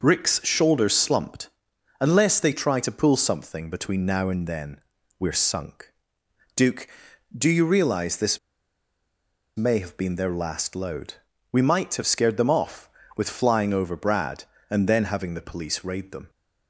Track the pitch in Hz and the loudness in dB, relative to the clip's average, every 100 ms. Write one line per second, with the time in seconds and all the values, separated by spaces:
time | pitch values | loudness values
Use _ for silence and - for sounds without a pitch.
0 | 139 175 - - - - 160 143 104 - | 4 4 0 -2 -2 2 4 4 4 2
1 | - 127 73 - - _ _ _ _ _ | 2 0 0 -12 -18 _ _ _ _ _
2 | 139 180 208 - 156 147 151 131 120 - | 4 4 4 2 0 0 0 0 -2 2
3 | 156 131 - 82 - 80 80 90 - 95 | 2 4 2 -2 -6 -10 -8 -8 -2 -2
4 | 92 95 95 90 85 82 73 71 _ _ | 0 0 0 -2 -4 -6 -8 -14 _ _
5 | _ _ 90 - - 90 71 _ - _ | _ _ -2 0 -2 -4 -8 _ -20 _
6 | _ _ _ _ _ - 127 - - - | _ _ _ _ _ 2 2 2 -16 -20
7 | - - _ 123 147 165 165 196 156 92 | -20 -20 _ -2 2 2 2 2 2 0
8 | 87 - 104 - _ _ _ _ _ _ | -4 -2 -4 -4 _ _ _ _ _ _
9 | _ _ _ _ _ - 120 113 90 - | _ _ _ _ _ -4 0 0 -2 -4
10 | 92 87 92 87 85 78 - 92 92 76 | -4 -2 -2 -2 -4 -6 -8 -6 -6 -8
11 | - - _ _ _ 127 135 175 - - | -10 -20 _ _ _ 2 2 2 -2 -4
12 | 113 - 117 107 120 156 - - - _ | -4 2 0 2 2 2 -2 -10 -20 _
13 | - - 104 - 123 113 101 98 90 85 | -12 -6 -6 0 2 2 2 0 -2 -2
14 | 104 104 71 69 - _ _ 104 95 110 | 0 0 -2 -8 -16 _ _ 0 2 2
15 | 101 101 90 85 - 87 78 - 92 92 | 2 -2 -4 -6 -8 -10 -6 -6 -6 -8
16 | 95 69 - _ _ _ | -8 -14 -16 _ _ _